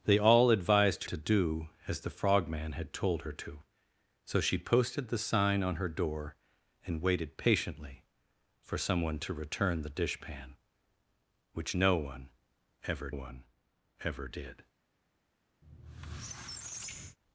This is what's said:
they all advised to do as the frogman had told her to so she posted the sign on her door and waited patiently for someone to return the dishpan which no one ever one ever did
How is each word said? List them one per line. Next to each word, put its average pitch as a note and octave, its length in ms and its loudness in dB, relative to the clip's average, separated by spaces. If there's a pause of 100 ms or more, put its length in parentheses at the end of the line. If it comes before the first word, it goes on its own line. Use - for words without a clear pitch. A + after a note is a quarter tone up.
they G#2 120 6
all A#2 320 8
advised G2+ 540 4
to - 140 -4
do D#2+ 520 2 (180)
as F2+ 140 -4
the - 80 -6
frogman D#2+ 640 0
had E2 200 -6
told F2 300 0
her D2+ 100 -6
to D2 300 -12 (640)
so - 160 0
she - 160 0
posted A#2+ 520 0
the A2+ 80 -4
sign G2+ 460 2
on F2+ 140 0
her F2+ 120 -4
door D#2 460 -4 (500)
and E2 160 -4
waited E2 360 0
patiently D2 640 -2 (580)
for - 160 -6
someone E2 420 0
to - 140 -6
return E2 480 0
the D2+ 80 -6
dishpan D2 680 -6 (960)
which - 240 -4
no F#2 220 4
one C2+ 340 -6 (540)
ever D2 260 -4
one B1+ 360 -10 (560)
ever C#2 260 -6
did C2 360 -12 (2750)